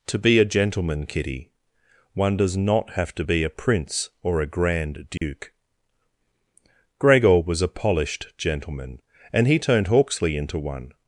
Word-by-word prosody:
To - - -2
be 115 +2 +5
a 105 - +7
gentleman, 100 -7 -1
Kitty, 65 -3 -7 0.6
one 100 0 0
does 95 -2 0
not 105 +3 0
have - - -4
to - - -4
be 85 -1 0
a 80 - -1
prince - - -2
or 85 -3 -1
a 75 - -2
grand 85 -3 -3
duke. 80 -5 -8 1.5
Gregor 130 -10 +7
was 85 0 -2
a - - +1
polished - - -3
gentleman, 70 -5 -6 0.3
and 115 +2 +3
he 155 +3 +5
turned 110 - +1
Hawksley 110 - +2
into 75 +3 -5
one." 70 -4 -9
85 Hz, 150 wpm, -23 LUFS, 75-105 Hz, 1.5 s, a